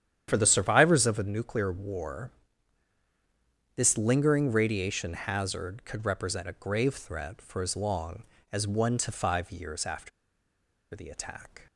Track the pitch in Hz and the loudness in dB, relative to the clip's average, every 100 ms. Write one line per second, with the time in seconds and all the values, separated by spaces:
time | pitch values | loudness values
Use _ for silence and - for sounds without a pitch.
0 | _ _ - 117 104 - 98 113 160 160 | _ _ -2 2 4 4 6 6 8 8
1 | 117 110 101 104 - 117 98 90 101 95 | 4 2 -2 -4 -4 -2 -2 -4 -6 -6
2 | 76 69 127 _ _ _ _ _ _ _ | -6 -8 -10 _ _ _ _ _ _ _
3 | _ _ _ _ _ _ _ - 123 - | _ _ _ _ _ _ _ 0 2 2
4 | 107 135 147 147 143 110 110 104 92 - | 2 4 4 4 4 2 2 0 -2 -4
5 | 92 85 - 101 95 90 87 98 - 110 | -6 -6 -4 -2 -2 -4 -8 -10 -10 -4
6 | 107 95 95 95 87 - 98 107 131 - | -2 -2 -4 -4 -8 -8 -2 2 0 -2
7 | - 80 73 113 - 95 90 92 104 92 | -10 -8 -8 -10 -8 -4 -4 -2 -2 -2
8 | 82 101 - _ _ 104 104 104 117 120 | -4 -12 -18 _ _ -4 -2 2 2 2
9 | - - 95 87 87 82 80 78 - 78 | -2 -2 0 0 -4 -10 -10 -8 -6 -8
10 | - _ _ _ _ _ _ _ _ - | -12 _ _ _ _ _ _ _ _ -14
11 | 76 - - - - - - | -12 -12 -12 -14 -18 -20 -20